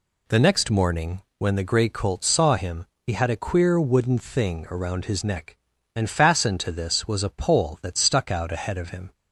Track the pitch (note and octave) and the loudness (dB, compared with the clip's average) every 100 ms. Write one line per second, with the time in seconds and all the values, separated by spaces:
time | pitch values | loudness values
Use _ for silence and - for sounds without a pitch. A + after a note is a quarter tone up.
0 | _ _ _ A2+ D#3+ G3 - G2+ F2+ E2 | _ _ _ 4 4 4 0 2 2 0
1 | E2 F#2+ _ _ G2+ G2 G2 A2+ A2+ - | -4 -8 _ _ 0 0 2 2 2 0
2 | G#2 F2+ - - D#3+ A2+ F2+ E2+ - _ | -4 -2 -2 2 4 2 -2 -6 -12 _
3 | - G#2+ B2 A2+ - F3 F3 F3 C#3+ B2+ | -6 -2 0 -2 0 2 4 2 4 2
4 | A#2+ A#2+ - - G2+ E2 E2 F2+ F2+ F2+ | 2 -2 0 -2 -2 -4 -8 -6 -4 -4
5 | F2+ G2 G#2 F2+ - _ _ _ _ A2+ | -2 -2 -2 -4 -10 _ _ _ _ -6
6 | A2 - D#3 D#3+ A2+ F#2 - E2 E2+ - | -4 4 4 4 0 -2 -6 -6 -4 -6
7 | - G2+ G2 - - D3+ D#2 E2+ F#2 - | -4 -4 -4 -4 0 2 0 -8 -8 -2
8 | - C#3 - F2+ E2 E2+ - F#2 E2+ F#2 | 0 0 0 -4 -4 -6 -6 -6 -8 -10
9 | F#2+ _ _ | -14 _ _